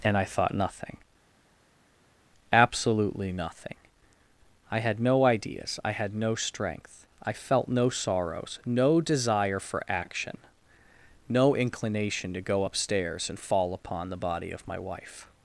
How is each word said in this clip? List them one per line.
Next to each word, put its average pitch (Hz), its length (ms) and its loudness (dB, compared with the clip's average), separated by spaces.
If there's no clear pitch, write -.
And 104 140 4
I 98 60 4
thought - 300 0
nothing; - 440 -4
absolutely 107 800 4
nothing. 85 420 -8
I 110 80 0
had 110 220 0
no 131 240 6
ideas; - 600 0
I 107 80 -2
had 104 220 -4
no 113 200 0
strength. - 640 -6
I 107 80 -2
felt - 360 0
no 123 220 2
sorrows, 87 760 -4
no 131 360 4
desire 113 600 0
for - 280 -6
action, - 500 -6
no 131 260 6
inclination 104 800 -2
to 92 60 -4
go 98 240 0
upstairs 92 680 -2
and - 100 -10
fall 92 340 0
upon 92 360 -8
the 92 60 -8
body 87 360 -4
of 85 160 -12
my 92 100 -8
wife. - 500 -12